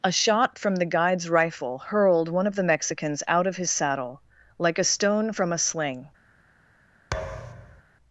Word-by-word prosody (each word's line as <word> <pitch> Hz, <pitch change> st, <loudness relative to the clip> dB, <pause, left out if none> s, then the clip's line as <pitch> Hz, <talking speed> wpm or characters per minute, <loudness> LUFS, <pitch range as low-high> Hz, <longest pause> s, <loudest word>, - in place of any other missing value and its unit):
A 190 Hz, -, +2 dB
shot 225 Hz, +7 st, +3 dB
from 200 Hz, -3 st, -1 dB
the 175 Hz, -, 0 dB
guide's 170 Hz, +1 st, 0 dB
rifle 165 Hz, -6 st, 0 dB
hurled 185 Hz, 0 st, +2 dB
one 180 Hz, +4 st, 0 dB
of 205 Hz, -, -3 dB
the 195 Hz, -, -1 dB
Mexicans 155 Hz, -3 st, -1 dB
out 175 Hz, +1 st, +3 dB
of 190 Hz, -2 st, -3 dB
his 180 Hz, -2 st, -2 dB
saddle, 135 Hz, -3 st, -2 dB, 0.3 s
like 170 Hz, +1 st, 0 dB
a 185 Hz, -, +3 dB
stone 210 Hz, +2 st, +1 dB
from 190 Hz, -5 st, -2 dB
a 170 Hz, -, -2 dB
sling. 145 Hz, -4 st, -1 dB
170 Hz, 155 wpm, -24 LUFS, 160-190 Hz, 0.3 s, shot